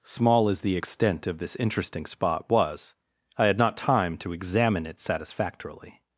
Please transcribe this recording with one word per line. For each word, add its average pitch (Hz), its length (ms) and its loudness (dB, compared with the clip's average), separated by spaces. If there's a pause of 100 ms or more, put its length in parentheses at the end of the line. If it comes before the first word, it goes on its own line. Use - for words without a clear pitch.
Small 117 460 4
as 95 120 0
the 92 160 0
extent 87 520 -2
of 85 120 -4
this 85 180 -8
interesting 90 500 -2
spot - 420 -2
was, 85 460 2 (420)
I 110 100 4
had 101 120 4
not 113 180 2
time 92 420 0
to 90 140 -6
examine 90 540 0
it 80 120 -14
satisfactorily. 82 1000 -6 (160)